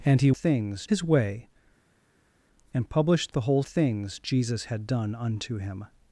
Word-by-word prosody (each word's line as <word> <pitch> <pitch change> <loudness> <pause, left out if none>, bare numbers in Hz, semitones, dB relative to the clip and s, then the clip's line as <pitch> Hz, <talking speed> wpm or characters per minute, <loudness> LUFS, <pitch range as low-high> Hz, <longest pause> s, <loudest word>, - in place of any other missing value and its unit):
And 135 -2 +5
he 140 -1 +7
things 110 - -1
his 205 -4 +1
way, 120 -10 +1 1.3
and 120 -5 -1
published 160 +2 +2
the 145 - 0
whole 140 +3 +3
things 110 - -1
Jesus 120 -4 -1
had 110 -3 -7
done 115 -5 -2
unto 115 0 -5
him. 100 0 -8
120 Hz, 145 wpm, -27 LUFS, 105-140 Hz, 1.3 s, he